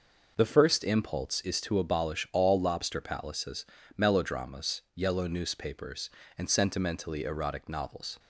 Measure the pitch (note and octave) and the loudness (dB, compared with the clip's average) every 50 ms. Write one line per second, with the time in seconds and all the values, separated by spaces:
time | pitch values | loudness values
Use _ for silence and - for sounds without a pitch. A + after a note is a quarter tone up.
0 | _ _ _ _ _ _ _ - A2+ - - D3+ D3 D#3+ - - - F#2+ G#2+ A2 | _ _ _ _ _ _ _ 2 2 6 8 6 8 8 4 2 2 2 2 2
1 | - - - C#2 C2+ - - - - F#2 E2+ - - - G#2+ G2 F2+ E2 F2+ E2 | 2 0 -4 -4 -2 -2 -4 -4 -2 -2 -4 -4 -2 0 0 0 2 2 0 0
2 | E2 D#2+ D2+ - - - - F#2 F#2 F#2 G2 F#2+ F2+ F2 E2+ E2 - - - - | 0 -2 -4 -6 -6 -2 0 2 4 4 4 4 2 0 -2 -2 -4 -4 -4 -6
3 | - - D#2+ - - D2+ D2 - - - C2+ - - - - - - - - - | -6 -6 -8 -8 -8 -8 -8 -8 -8 -6 -8 -10 -12 -14 -20 -20 -20 -16 -2 2
4 | G#2 G#2 G2+ F#2 E2 - C#2+ B1+ B1+ C2 C#2 C#2+ - - - - _ _ _ F2 | 4 4 4 4 2 0 -4 -6 -8 -8 -10 -8 -6 -6 -6 -6 _ _ _ -2
5 | F#2 F#2+ F#2 F#2 F2+ F2 E2 F2 F2 - - - - D2+ C#2 - - C2+ - - | -2 0 0 0 -2 -2 -2 -2 -2 -4 -6 -6 -6 -10 -8 -8 -12 -10 -8 -10
6 | - - - - - - _ - G2 - - - G2+ G2 - F#2+ F#2 F2 E2+ F2 | -10 -12 -12 -20 -20 -18 _ -8 0 2 4 4 4 2 2 0 0 0 -2 -4
7 | - E2 D#2 D2 - C2 D#2 D2+ D2+ D2 C#2+ C#2 _ - D#2+ D2+ C#2 - - - | -6 -6 -6 -4 -4 -4 -4 -2 -2 -2 -4 -6 _ -8 -6 -6 -6 -8 -10 -12
8 | - - - - _ | -12 -12 -12 -12 _